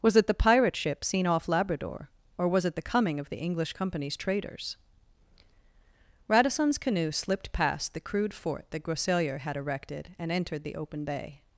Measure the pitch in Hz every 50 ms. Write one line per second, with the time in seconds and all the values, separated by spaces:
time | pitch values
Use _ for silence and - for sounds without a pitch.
0 | - 226 202 220 208 - 202 - - 220 233 254 247 185 - - - 156 139 _
1 | - - - 190 185 175 170 165 - - 165 165 196 196 165 135 - 82 - -
2 | - - _ _ _ _ _ - 175 175 175 190 170 180 - 165 - - - 247
3 | 226 175 147 143 143 - - - 143 175 180 165 160 - - - 190 190 170 156
4 | 143 143 - - - 196 190 208 - - - - - - - _ _ _ _ -
5 | _ _ _ _ _ _ - - - - _ - _ _ _ - _ _ _ _
6 | _ _ _ _ _ - 214 226 247 277 - - 302 294 285 - - 262 208 175
7 | 165 156 151 - - - 190 196 - - - - 160 143 139 143 - - - 160
8 | _ - - 202 208 214 - - - 170 143 - - _ - 160 - - 160 151
9 | - - 180 175 170 143 131 127 123 151 143 139 139 143 139 135 - - 147 147
10 | 147 - 180 - 170 165 170 180 175 - 160 147 151 151 - 156 156 - - 151
11 | 147 151 143 135 - - 143 - _ _ _